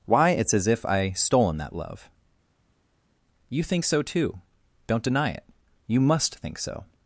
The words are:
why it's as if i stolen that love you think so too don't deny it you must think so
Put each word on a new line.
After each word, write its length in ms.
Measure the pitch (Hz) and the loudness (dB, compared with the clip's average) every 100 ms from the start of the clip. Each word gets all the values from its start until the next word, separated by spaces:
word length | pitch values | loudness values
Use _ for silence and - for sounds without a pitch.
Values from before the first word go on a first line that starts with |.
why 260 | - 120 165 | 2 4 4
it's 220 | 143 110 | 2 2
as 140 | 107 95 | 2 2
if 180 | 113 | 0
i 260 | - 98 95 | 0 0 0
stolen 460 | 92 - 131 101 78 | -2 2 4 2 0
that 180 | 71 | -6
love 340 | 85 - - - _ _ _ _ _ _ _ _ _ _ _ _ _ _ | -10 -10 -14 -20 _ _ _ _ _ _ _ _ _ _ _ _ _ _
you 140 | 131 | -4
think 220 | 160 175 | -2 -2
so 200 | - 151 | 0 -2
too 380 | 147 175 135 92 _ _ _ _ - | 0 -2 -2 -4 _ _ _ _ -2
don't 160 | 113 | -2
deny 280 | 127 135 143 | 0 0 0
it 140 | - _ _ _ _ - | -4 _ _ _ _ -2
you 140 | 117 | 2
must 340 | 135 160 - | 4 4 0
think 240 | - - - | -6 -12 -8
so 260 | - 85 95 _ | -10 -10 -14 _